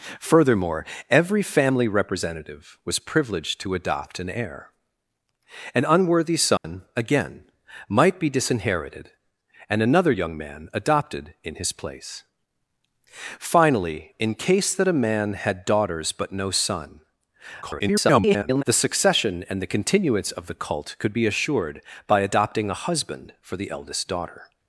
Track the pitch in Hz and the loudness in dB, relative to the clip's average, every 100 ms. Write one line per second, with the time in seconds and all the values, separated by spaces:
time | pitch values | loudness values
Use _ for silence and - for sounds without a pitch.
0 | - - - 160 139 107 87 78 - - | -16 -14 4 6 6 4 2 -4 -8 -16
1 | - 131 175 208 185 - 135 131 120 101 | 4 4 4 0 2 2 2 2 2 2
2 | 95 92 87 80 73 73 - - - - | 0 -2 -4 -6 -12 -16 -18 -12 -6 -6
3 | - 156 127 90 - - 98 92 87 73 | -4 -6 -4 -6 -6 -8 -6 -4 -4 -6
4 | 76 - 92 101 104 69 - _ _ _ | -6 -10 -8 -8 -8 -12 -18 _ _ _
5 | _ _ _ _ _ - - 123 147 165 | _ _ _ _ _ -18 -2 -2 4 4
6 | 180 170 160 165 - 104 - 92 - - | 4 2 2 0 2 2 0 -12 -8 -6
7 | 113 139 80 - - _ _ - - 104 | 0 0 0 -10 -20 _ _ -20 0 4
8 | 175 - 156 131 - 120 107 90 69 - | 4 2 -2 -2 0 -2 0 -2 -4 -14
9 | - _ _ _ _ - - 107 110 170 | -20 _ _ _ _ -20 -2 2 4 4
10 | 175 101 85 78 76 73 80 107 147 151 | 4 0 -2 -4 -10 -12 -8 -4 2 0
11 | - 73 76 - 82 76 92 - 78 65 | 0 -10 -12 -14 -12 -8 -8 -6 -12 -12
12 | - - _ _ _ _ _ _ _ _ | -16 -18 _ _ _ _ _ _ _ _
13 | _ - - - - 170 160 120 87 76 | _ -18 -16 -12 2 6 6 4 0 -4
14 | - - 110 104 - 190 - - 190 160 | -10 -4 -4 -2 2 2 2 0 2 2
15 | 110 110 104 98 107 95 92 107 104 82 | 2 2 0 -2 -2 -2 0 2 2 -2
16 | 78 - 92 95 98 - - 90 69 73 | -6 -6 -6 -4 -2 -2 -2 -4 -8 -18
17 | _ _ _ _ - - - 78 202 202 | _ _ _ _ -20 -16 -12 -4 0 2
18 | 226 - 202 104 101 135 - - 127 - | 4 6 6 2 2 0 2 2 0 2
19 | 196 170 110 85 - 95 95 107 101 202 | 2 2 0 -4 -6 -4 -2 -2 2 2
20 | 175 104 - - 85 - - 76 - - | 4 0 -2 -10 -12 -10 -6 -6 -8 -4
21 | 113 110 110 104 - 135 80 73 - - | -2 0 0 0 0 -2 -2 -8 -18 -20
22 | - 104 98 107 104 113 104 92 - 170 | 2 2 4 2 2 0 -2 -4 -4 -4
23 | - 67 - _ - 90 98 73 73 - | -4 -10 -14 _ -10 -8 -6 -8 -8 -8
24 | - 90 85 - - _ | -4 -4 -6 -12 -20 _